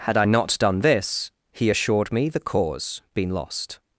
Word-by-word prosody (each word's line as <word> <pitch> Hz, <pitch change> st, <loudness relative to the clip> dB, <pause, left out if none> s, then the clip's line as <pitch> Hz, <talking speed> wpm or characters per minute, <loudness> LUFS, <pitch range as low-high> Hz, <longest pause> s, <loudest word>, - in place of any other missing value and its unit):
Had 115 Hz, 0 st, +1 dB
I 105 Hz, -1 st, +5 dB
not 115 Hz, +3 st, +3 dB
done 95 Hz, -4 st, +2 dB
this, -, -, +2 dB, 0.2 s
he 115 Hz, -, +1 dB
assured 105 Hz, 0 st, +2 dB
me 120 Hz, +7 st, 0 dB
the -, -, -4 dB
cause -, -, -3 dB
been 90 Hz, -2 st, -2 dB
lost. 95 Hz, -, -5 dB
105 Hz, 180 wpm, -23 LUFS, 100-115 Hz, 0.2 s, I